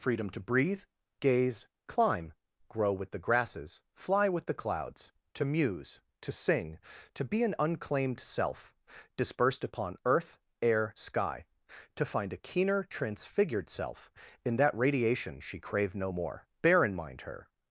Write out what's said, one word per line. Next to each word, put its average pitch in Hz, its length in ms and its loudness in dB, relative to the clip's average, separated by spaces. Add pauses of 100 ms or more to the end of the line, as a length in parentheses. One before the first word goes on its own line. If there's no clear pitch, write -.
Freedom 110 300 0
to - 80 -8
breathe, 131 420 0 (380)
gaze, 127 480 2 (180)
climb, 104 480 0 (360)
grow 104 220 2
with 95 200 -4
the 92 100 -6
grasses, 113 640 0 (100)
fly 202 360 2
with 175 180 -2
the 160 120 -2
clouds, 80 520 -4 (240)
to 143 100 0
muse, 156 560 0 (200)
to - 100 -6
sing, 95 480 0 (340)
to - 100 -4
be 214 200 0
an 214 160 0
unclaimed 139 600 0
self, - 540 -4 (420)
dispersed 123 480 0
upon 92 400 -6
earth, 143 360 2 (240)
air, 110 320 4
sky, 80 520 -4 (500)
to - 80 2
find 101 280 -2
a - 120 -12
keener 190 400 0
transfigured 113 840 -2
self - 760 -10
in 120 100 2
that 135 220 4
radiation 117 640 2
she - 180 -10
craved 101 380 0
no 95 160 -2
more. 87 360 -4 (140)
Bear 170 240 6
in 101 100 0
mind 71 280 -8
her - 260 -12 (220)